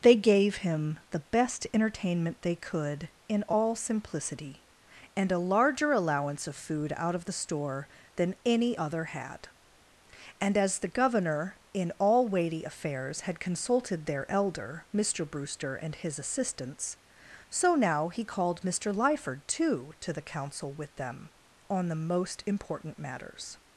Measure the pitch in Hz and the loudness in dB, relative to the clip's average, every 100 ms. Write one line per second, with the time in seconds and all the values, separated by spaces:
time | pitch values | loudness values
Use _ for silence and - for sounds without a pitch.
0 | 240 240 214 202 202 - 180 156 151 156 | 10 10 8 6 4 2 -2 0 -2 -4
1 | - 165 - 226 247 - - 220 220 - | -6 -8 0 2 2 -2 -2 0 0 -2
2 | 185 175 165 - 175 170 - 165 147 147 | -2 0 -2 -2 -4 -4 -4 -4 -2 -6
3 | 165 _ - 208 202 214 226 226 - 220 | -10 _ -4 -2 2 2 2 -2 -2 -2
4 | - 156 - 143 151 135 _ _ - - | -2 -6 -6 -8 -10 -14 _ _ -20 -20
5 | - - 190 180 180 196 269 262 294 247 | -8 -2 0 0 2 4 4 4 2 4
6 | 165 143 143 147 - 139 - 156 151 147 | 4 0 0 -4 -8 -10 -4 -2 -2 -2
7 | 165 175 170 - - 151 143 135 131 - | -2 -2 -4 -8 -4 -4 -4 -6 -10 -18
8 | - - 175 190 240 233 240 - 156 160 | -10 0 0 2 2 4 2 0 -2 -2
9 | 160 147 123 - - - _ - _ _ | -4 -8 -10 -12 -16 -20 _ -20 _ _
10 | - - - - 202 202 196 - 180 - | -20 -20 -20 -2 2 4 4 0 -2 2
11 | 262 233 170 151 185 - - 196 175 - | 4 4 2 0 -4 -10 -8 -4 -2 2
12 | 196 240 240 190 170 165 151 - 160 135 | 6 6 6 2 2 -2 -8 -6 -4 -4
13 | 131 151 - 165 180 175 - 247 247 170 | -4 -6 -6 -4 -4 -4 2 2 2 -4
14 | 151 143 - 196 202 - 107 160 - 208 | -2 -4 0 2 2 -2 -10 -12 -4 0
15 | 214 - 151 147 143 - 139 135 160 147 | 0 -2 -4 -4 -8 -6 -6 -4 -8 -6
16 | 170 151 - - 254 - 127 147 - - | -6 -6 -6 -4 -4 -4 -10 -8 -10 -10
17 | - - - - - - 359 330 196 151 | -20 -20 -20 -20 -8 2 4 6 4 2
18 | 165 202 220 - 175 175 185 - 214 202 | 0 -4 -6 0 0 0 -2 -2 -2 2
19 | 269 302 - 131 - - 320 175 131 - | 2 2 -2 -8 -6 0 2 0 -4 -10
20 | - 156 - 156 143 - 143 147 147 - | -6 -6 -6 -8 -6 -8 -8 -8 -12 -8
21 | 127 131 160 - _ _ _ 190 175 160 | -8 -8 -16 -20 _ _ _ -2 0 -2
22 | 160 175 185 - - 202 - 160 156 - | 0 0 -2 -6 -4 -4 -4 -8 -8 -10
23 | 143 127 50 - - - _ | -10 -10 -12 -14 -16 -16 _